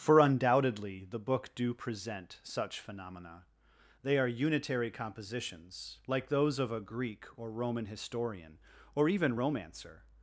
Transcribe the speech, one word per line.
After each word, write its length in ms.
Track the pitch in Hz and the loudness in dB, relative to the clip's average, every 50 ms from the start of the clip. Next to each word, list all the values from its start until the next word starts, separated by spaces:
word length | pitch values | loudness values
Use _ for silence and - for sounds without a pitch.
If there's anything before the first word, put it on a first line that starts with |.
For 180 | - - 156 156 | 6 8 8 10
undoubtedly 840 | 147 139 135 123 131 123 123 139 139 131 110 104 104 101 95 95 95 | 10 8 6 4 4 6 6 6 4 2 0 -2 -8 -8 -8 -10 -10
the 120 | 92 113 113 | -8 -10 -8
book 320 | 101 - 127 - - - _ | 0 0 0 0 0 -8 _
do 220 | - 123 120 120 | -2 -2 -2 -2
present 640 | - - 123 113 101 92 113 107 95 90 - - - | -4 -4 -6 -6 -6 -6 -6 -6 -8 -8 -12 -18 -18
such 380 | _ - - 131 107 98 - - | _ -6 -4 -4 -4 -4 -6 -12
phenomena. 680 | - - 101 98 92 92 92 87 87 85 82 87 90 _ _ _ _ _ _ _ - - _ _ | -12 -12 -12 -12 -10 -12 -12 -12 -12 -14 -16 -16 -20 _ _ _ _ _ _ _ -20 -20 _ _
They 160 | - 135 143 | 0 2 4
are 100 | 139 131 | 4 4
unitary 640 | 123 120 117 139 160 156 143 - - 131 123 117 113 | 2 0 0 2 2 2 0 0 0 0 0 0 -2
compositions 1080 | - - 117 110 101 117 104 98 117 123 - - 92 82 82 90 - - - - - - - | -4 -6 -8 -8 -8 -10 -10 -6 -6 -6 -6 -8 -10 -12 -16 -16 -16 -14 -14 -14 -16 -14 -4
like 200 | - 131 131 127 | -2 -2 -2 0
those 300 | - 147 139 147 151 135 | 2 2 4 4 4 4
of 140 | 131 131 110 | 0 -2 -2
a 100 | 113 110 | -2 -6
Greek 440 | 101 92 110 120 127 117 104 - - - - | -6 -6 -6 -4 -4 -4 -6 -10 -16 -18 -14
or 140 | - 117 113 | -10 -10 -8
Roman 340 | 110 113 120 120 117 117 113 | -4 -2 -2 0 0 -2 -4
historian, 720 | 98 110 101 - - - 117 120 117 104 90 82 78 78 - - - - - - - - | -6 -8 -10 -8 -6 -4 -2 -2 -2 -4 -8 -12 -16 -20 -20 -20 -20 -20 -20 -20 -6 2
or 120 | 143 151 160 | 2 4 4
even 280 | 202 190 170 135 117 | 4 4 2 2 2
romancer. 680 | 117 123 143 151 113 80 80 - - - 82 80 80 - - - - | 2 0 0 0 -2 -4 -8 -14 -16 -16 -16 -18 -20 -20 -20 -20 -20